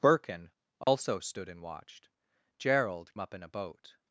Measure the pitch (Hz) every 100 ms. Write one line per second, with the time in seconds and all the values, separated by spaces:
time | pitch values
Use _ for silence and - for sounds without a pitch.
0 | 139 160 - 87 85 _ _ _ - 135
1 | - 98 - 101 90 87 85 80 - -
2 | _ _ _ _ _ _ 131 139 113 87
3 | 87 - 92 95 82 104 92 - - _
4 | _